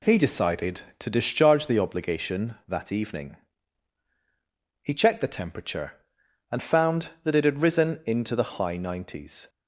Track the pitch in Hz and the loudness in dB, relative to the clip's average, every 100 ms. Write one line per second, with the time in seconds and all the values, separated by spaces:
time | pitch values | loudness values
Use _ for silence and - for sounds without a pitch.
0 | - 220 147 - 90 85 90 90 - _ | 4 4 4 2 0 0 -6 -8 -16 _
1 | - 117 - - 151 151 - 110 92 92 | -2 0 0 6 6 6 2 0 0 -2
2 | 85 82 - 92 117 113 - 90 - 104 | -4 -4 -4 -4 -4 -8 -6 -6 -4 -4
3 | 107 80 69 - _ _ _ _ _ _ | -4 -8 -10 -16 _ _ _ _ _ _
4 | _ _ _ _ _ _ _ _ - 143 | _ _ _ _ _ _ _ _ -6 2
5 | 151 - - - 85 - - 85 71 - | 2 2 -6 -4 -6 -8 -8 -8 -8 -14
6 | _ _ _ _ _ 123 - 160 165 165 | _ _ _ _ _ -8 2 2 2 -2
7 | - - 156 151 147 143 165 160 160 160 | -6 -6 0 2 2 2 2 4 0 -2
8 | - 113 113 117 120 - 90 87 90 90 | -2 -2 0 -2 -2 -2 -4 -2 -6 -6
9 | 92 73 71 - - _ | -8 -12 -4 -6 -6 _